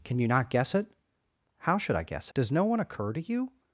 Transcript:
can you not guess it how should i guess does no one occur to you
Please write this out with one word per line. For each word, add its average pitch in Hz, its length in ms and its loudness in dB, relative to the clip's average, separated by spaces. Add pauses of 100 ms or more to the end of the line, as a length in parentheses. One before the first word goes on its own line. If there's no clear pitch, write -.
can 123 160 -2
you 120 80 2
not 123 220 2
guess 127 260 2
it 202 120 0 (720)
how 180 180 2
should 147 180 0
i 82 80 0
guess - 300 -6
does 120 160 2
no 160 140 2
one 226 160 0
occur 107 320 -4
to 147 100 -4
you 240 300 -4 (220)